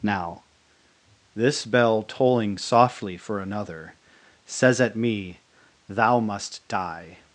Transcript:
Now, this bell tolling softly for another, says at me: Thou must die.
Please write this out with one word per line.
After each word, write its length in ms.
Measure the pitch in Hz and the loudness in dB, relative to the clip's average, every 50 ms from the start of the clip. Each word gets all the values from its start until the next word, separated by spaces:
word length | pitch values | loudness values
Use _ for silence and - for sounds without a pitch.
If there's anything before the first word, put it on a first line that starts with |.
| 104 | 0
Now, 380 | 107 101 95 87 85 85 - _ _ _ _ _ _ _ _ _ _ _ _ _ _ _ _ _ _ _ | -2 -2 -2 -4 -8 -10 -14 _ _ _ _ _ _ _ _ _ _ _ _ _ _ _ _ _ _ _
this 300 | 104 117 135 143 - - | 0 0 2 0 0 -4
bell 420 | 117 110 123 120 117 110 110 107 | 0 2 4 4 4 2 2 -2
tolling 500 | - - - 135 127 127 117 110 104 98 | -4 -2 0 2 2 2 2 0 -2 -4
softly 640 | 92 - - 120 117 123 123 - - - 98 90 | -6 -4 2 6 6 6 4 2 -8 -10 -10 -10
for 240 | 87 - - 107 101 | -12 -8 -8 -8 -6
another, 540 | 95 95 104 107 104 87 82 80 80 - - _ _ _ _ _ _ _ _ _ _ | -6 -6 -6 -8 -8 -10 -12 -16 -16 -18 -20 _ _ _ _ _ _ _ _ _ _
says 340 | - - - 131 127 127 117 | -14 -2 4 4 4 6 4
at 160 | 127 110 104 | 2 0 0
me: 460 | 110 117 120 110 104 95 90 85 - _ _ _ _ _ _ _ _ _ | -2 -2 0 0 -2 -6 -10 -14 -18 _ _ _ _ _ _ _ _ _
Thou 320 | - 98 104 110 113 123 120 | -8 0 2 4 4 4 2
must 480 | 113 107 101 101 - - - - _ | 2 0 -4 -6 -8 -12 -14 -18 _
die. 520 | _ 113 98 92 87 82 82 85 82 92 - _ _ | _ -4 -4 -4 -4 -8 -12 -14 -18 -20 -20 _ _